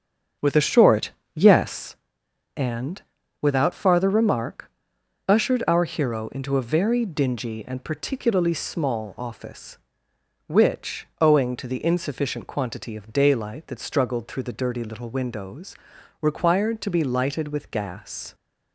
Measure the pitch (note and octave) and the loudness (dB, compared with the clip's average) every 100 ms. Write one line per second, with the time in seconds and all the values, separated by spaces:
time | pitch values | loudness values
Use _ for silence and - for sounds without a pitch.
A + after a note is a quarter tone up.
0 | _ _ _ _ C#3+ D3+ - - F3+ G#2+ | _ _ _ _ 2 2 4 6 8 6
1 | - _ _ - G3+ C3+ - - - - | 0 _ _ 6 8 8 4 -8 -14 -18
2 | _ _ _ _ _ - B2+ A#2 C3 F#3+ | _ _ _ _ _ -4 -4 -2 -6 -8
3 | _ _ _ _ D3 C3 D#3 - G3 F3 | _ _ _ _ 0 2 0 0 2 4
4 | F#3+ G#3 A3 A#2+ B2 - - _ _ _ | 4 2 2 0 -4 -8 -20 _ _ _
5 | _ _ - G#3+ - B3+ G3+ E3+ E3+ - | _ _ 2 2 2 0 2 2 2 -2
6 | C3 A2+ A2 C3+ C3+ C#3 A#2 D#3 G#3 A#3+ | -2 -2 -6 -8 -2 -2 2 0 2 0
7 | A3 D3 C3+ A#2+ A#2 A2 - C3 - D#3 | -2 0 0 0 -4 -8 -8 -8 -6 -8
8 | - C4 A#3+ F#3+ E3+ E3 - - C#3+ A#2 | -6 -2 0 2 0 -2 -6 -2 -2 -2
9 | G#2+ - A#2+ A2+ - - - - _ _ | -6 -8 -10 -8 -14 -14 -20 -20 _ _
10 | _ _ _ _ - E3 G3 - - - | _ _ _ _ 0 4 4 0 -10 -12
11 | - _ D#3 D3+ B2 B2 A#2+ B2+ E3 E3+ | -14 _ 4 4 2 -4 -6 -2 0 0
12 | - - C#3 A#2+ - - B2 A#2 - G#2+ | -2 -4 -4 -4 -8 -4 -4 -6 -8 -10
13 | G#2 C#3 C#3+ B2+ G#2+ A#2 - A#2+ - D3 | -4 2 4 2 -2 -10 -12 -12 -4 -2
14 | B2 B2 A2+ - B2 A2+ B2+ A#2+ A2+ G#2+ | 0 -2 -6 -8 -6 -4 -4 -2 -6 -8
15 | A#2 B2+ B2+ A2+ F#2+ B2 F#3+ - - - | -6 -4 -4 -6 -8 -12 -16 -20 -20 -20
16 | - _ D3+ - E3+ F#3 G#3+ A3+ G#3 E3+ | -20 _ -2 0 2 2 0 -4 -2 0
17 | C#3 B2 C3+ D#3+ D3+ D3 - A2 G2+ F#2+ | 0 0 -2 -4 -4 -6 -4 -6 -6 -10
18 | - - - _ _ _ _ | -14 -14 -14 _ _ _ _